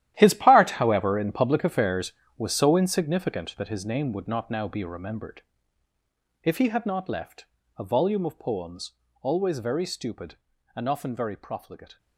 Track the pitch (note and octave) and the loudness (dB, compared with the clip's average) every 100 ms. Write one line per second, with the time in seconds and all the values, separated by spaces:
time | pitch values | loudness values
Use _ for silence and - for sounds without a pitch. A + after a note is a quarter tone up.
0 | _ - G#3 - - C4 - - A#2 G#2 | _ 6 6 8 8 8 8 2 2 2
1 | G2 G#2 G#2 - B2 D3+ F3 - G2+ F#2 | 2 0 -2 0 2 2 0 0 0 0
2 | F2+ _ _ - A2+ - C#3+ F3 F#3 - | -4 _ _ -8 -6 2 4 4 2 0
3 | D3 F3+ - - F2 - - G#2 G#2 B2 | -2 -2 -2 -6 -10 -10 -8 -6 -4 -4
4 | D3 G2+ G2 A#2 - A2+ G#2 G#2+ F2 F2 | -4 -6 -6 -6 -4 -6 -6 -6 -8 -8
5 | F#2+ A2 G2 - _ _ _ _ _ _ | -8 -10 -10 -16 _ _ _ _ _ _
6 | _ _ _ _ E3 E3 B3+ A3+ A3 F#3+ | _ _ _ _ -4 0 0 0 -4 -6
7 | F3+ E2+ - - - _ _ - G2+ B2 | -6 -8 -8 -18 -20 _ _ -14 -2 0
8 | F#3 G#3 E3+ - - G2+ E2+ F2 - _ | 2 0 -4 -6 -6 -6 -6 -12 -16 _
9 | _ _ B2+ E3+ F#3+ C#3+ A2+ D3 F3+ - | _ _ -4 -2 -2 -2 -4 -4 -6 -6
10 | A#2+ - E2+ - _ _ _ - A#2+ C#3+ | -8 -8 -14 -16 _ _ _ -8 -6 -4
11 | C#3 A#2+ A2 G2 - G#2+ _ - - - | -6 -6 -6 -6 -10 -12 _ -20 -20 -20
12 | _ | _